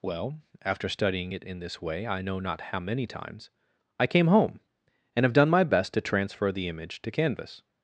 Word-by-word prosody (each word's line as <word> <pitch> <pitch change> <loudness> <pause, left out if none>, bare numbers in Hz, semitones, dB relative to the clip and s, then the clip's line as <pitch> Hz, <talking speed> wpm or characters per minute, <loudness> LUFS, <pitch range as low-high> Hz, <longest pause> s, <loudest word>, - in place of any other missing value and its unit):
Well; 125 - -6 0.2
after - - -2
studying 95 -2 -1
it 95 - -8
in 90 -1 -11
this 85 +1 -9
way, 80 +8 -5
I 95 -3 -3
know 95 0 -4
not 95 0 -5
how 95 - -5
many 115 +8 -3
times, - - -12 0.5
I 125 - +4
came 175 +4 +5
home, 215 +4 +5 0.6
and 120 - +4
have 125 -2 +4
done 145 +2 +8
my 180 +2 +7
best 155 - +1
to 110 - +2
transfer 100 -1 -1
the 95 -2 -4
image 80 0 -9
to 115 - -7
canvas." 155 -8 -2
100 Hz, 205 wpm, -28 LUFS, 95-130 Hz, 0.6 s, done